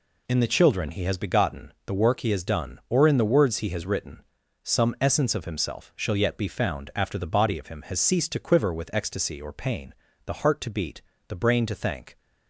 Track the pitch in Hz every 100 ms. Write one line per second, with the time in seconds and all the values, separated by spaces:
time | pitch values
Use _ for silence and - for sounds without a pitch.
0 | _ _ - 123 117 - 170 95 76 85
1 | 90 92 95 107 87 - - _ - 98
2 | 113 127 117 101 90 95 67 62 _ 123
3 | 156 139 107 135 135 - 104 87 90 101
4 | 69 67 _ _ _ _ - - 117 -
5 | 139 - 127 98 87 78 - - - -
6 | - 101 98 - 101 - 110 71 71 -
7 | 98 98 85 104 107 82 - 78 - 92
8 | - 180 - 120 - 170 104 82 82 107
9 | - 92 - 71 73 - 131 98 65 -
10 | _ _ - 87 147 151 - 104 90 -
11 | _ _ _ 90 117 120 113 104 104 67
12 | - - _ _